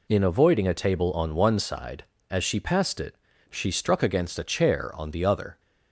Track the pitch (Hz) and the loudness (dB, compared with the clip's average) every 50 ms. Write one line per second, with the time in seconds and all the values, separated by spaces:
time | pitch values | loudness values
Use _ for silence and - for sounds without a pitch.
0 | _ _ 107 101 98 92 85 113 147 175 175 104 95 92 85 - - 98 95 82 | _ _ 2 2 2 2 4 4 4 6 6 4 2 0 0 0 0 0 0 2
1 | 90 87 - 82 82 80 76 82 98 110 110 98 - - - - - 60 65 69 | 0 0 0 -2 -2 -2 0 2 2 4 2 0 -2 -4 -8 -10 -10 -12 -14 -14
2 | - _ _ _ _ _ 95 92 - - - 104 - - 170 196 185 - - - | -16 _ _ _ _ _ -4 -4 -2 -2 -4 -4 -2 0 0 0 0 -2 -4 -6
3 | - - _ _ _ _ _ _ _ _ - - - 98 87 - - - - - | -8 -10 _ _ _ _ _ _ _ _ -12 -6 -4 -2 -2 -2 0 0 2 2
4 | - 104 95 92 87 85 - - 82 - - - 170 147 87 - - - - - | 2 0 2 0 -2 -2 -6 -8 -6 -6 -2 2 2 2 2 0 -4 -10 -8 -8
5 | 78 76 76 85 87 98 101 - - - - _ _ _ _ _ _ _ | -8 -6 -4 0 2 2 2 0 -2 -14 -14 _ _ _ _ _ _ _